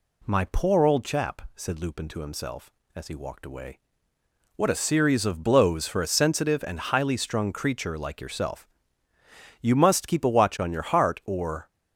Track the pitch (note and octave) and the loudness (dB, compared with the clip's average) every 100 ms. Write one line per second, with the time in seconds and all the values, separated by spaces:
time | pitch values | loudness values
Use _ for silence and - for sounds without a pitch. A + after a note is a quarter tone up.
0 | _ _ - G2+ F#2 - F3+ F#3+ D3+ C#3+ | _ _ -2 -2 0 0 2 4 4 2
1 | - D3 B2+ - - - - E2 E2+ - | 0 -4 -4 -8 -18 -12 -10 -6 -6 -6
2 | D#2+ E2+ D2 D2 B1+ B1 - _ _ - | -10 -8 -8 -8 -10 -12 -16 _ _ -16
3 | - D2+ C2+ B1+ C#2 C2 C2 - _ _ | -12 -12 -12 -12 -14 -14 -14 -16 _ _
4 | _ _ _ _ _ - G#3+ - - D#3 | _ _ _ _ _ -4 -2 -2 0 2
5 | D3+ C3 G#2 E2 D#2+ C3 F#2+ E2 - G2 | 4 4 0 -2 6 6 6 2 -4 -4
6 | E2 - D3+ D#3 D3+ D3+ - E2+ - C3 | 0 2 2 2 -2 -2 -4 -8 -2 0
7 | C#3 B2+ - A2+ G#2 - C#3 B2 F2+ D#2 | 0 -2 -2 -2 -2 -2 -4 -2 -6 -6
8 | C#2+ - C2 - F2 - _ _ _ _ | -8 -8 -12 -6 -6 -6 _ _ _ _
9 | _ _ _ - - _ A#2 B2+ F3 F#3 | _ _ _ -20 -20 _ 2 6 6 4
10 | - E3 C3 A#2 G#2 - F2 E2 - E3+ | -2 0 4 4 4 2 -4 -4 0 2
11 | G#2 - - F#2 E2+ D#2+ - _ _ | 2 0 -6 -4 -4 -6 -12 _ _